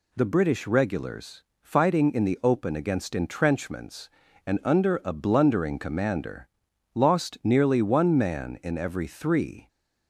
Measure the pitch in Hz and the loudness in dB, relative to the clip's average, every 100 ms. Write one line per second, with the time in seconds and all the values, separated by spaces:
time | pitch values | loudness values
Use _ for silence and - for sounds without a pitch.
0 | _ - 113 156 180 127 104 120 123 92 | _ -2 0 2 2 0 0 2 2 -2
1 | 64 55 - - _ _ _ 143 175 170 | -6 -10 -16 -20 _ _ _ 0 2 4
2 | 147 123 98 92 123 123 90 76 73 92 | 2 2 0 2 2 2 -2 -4 -4 -4
3 | - 107 87 - 151 135 - 60 57 - | -4 -4 -4 0 2 2 -4 -12 -14 -18
4 | - _ _ _ - 98 - 170 190 180 | -20 _ _ _ -4 -2 2 2 2 -2
5 | 92 78 101 120 151 110 78 71 71 78 | -6 -4 2 4 4 2 -2 -6 -6 -4
6 | 107 87 57 50 - _ _ _ _ 113 | -2 -4 -6 -14 -20 _ _ _ _ 0
7 | 139 175 - - 104 127 143 131 101 135 | 2 2 -4 -4 2 4 4 2 2 2
8 | 175 151 98 76 64 60 87 82 87 90 | 4 4 2 -2 -8 -10 -6 -4 -4 -4
9 | 80 - 156 165 - 104 _ _ _ _ | -8 -6 -2 -2 -2 -10 _ _ _ _